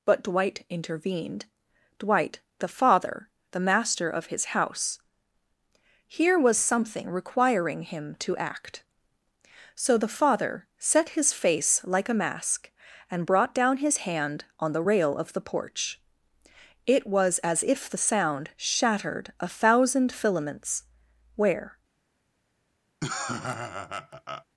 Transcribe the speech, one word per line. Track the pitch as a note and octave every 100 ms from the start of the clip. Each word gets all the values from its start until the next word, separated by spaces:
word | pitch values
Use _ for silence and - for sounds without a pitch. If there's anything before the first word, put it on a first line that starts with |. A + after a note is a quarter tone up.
But | - G3+
Dwight | - F3+ F#3+ - -
intervened, | F3 E3 D#3+ F#3+ F3+ - G3+ - _ _ _ _ _
Dwight, | G3+ G3 D3+ - _ _
the | F3+
father, | - C4 F#3 - - - _ _
the | F3+
master | F#3 G3+ A3+ - E3+
of | - -
his | B2 -
house. | B2+ - - - - _ _ _ _ _ _ _ _ _ _ _
Here | - E4+ F#4
was | B3 G#3+
something | - A#3+ A3 - -
requiring | F3 - B3+ B3+ G#3+ E3 D#3
him | E3 E3 D3 D3+
to | - F3+
act. | D#3 - - - _ _ _ _ _ _ _ - -
So | - - A#3
the | A3
father | - D4 G#3+ D#3 - _ _
set | - D4+ D#4+
his | - C#4+
face | - F#3 D3+ - -
like | F3+ F#3 G3+
a |
mask | A3+ D#3+ - - - - _ - - -
and | F3 E3+
brought | F#3+ B3+
down | - B3 C4+
his | D4 C#4+
hand | F#3+ E3 D3 D3 - _
on | D#3+
the | D#3
rail | F3 G#3+ D3+ C#3
of | D#3+
the | -
porch. | - - - - - - _ _ _ _ _ - - _ -
It | C4+ G#3+
was | G3 F#3 F3
as | E3+ E3+
if | - F3+ -
the | F#3+
sound | - G#3+ E3 C#3+ E3+ -
shattered | - - A#3+ G#3 E3+ - - _
a | F3
thousand | - A3 A#3+ B3+ C4+ B3+
filaments | - A3 F3 D3 C3+ - - _ _ _ _ _ -
where? | G#3 - - - _ _ _ _ _ _ _ _ _ _ _ _ D3 - - A#2+ B2+ A2+ A#2 F#2+ F2 G2 - - - C2+ _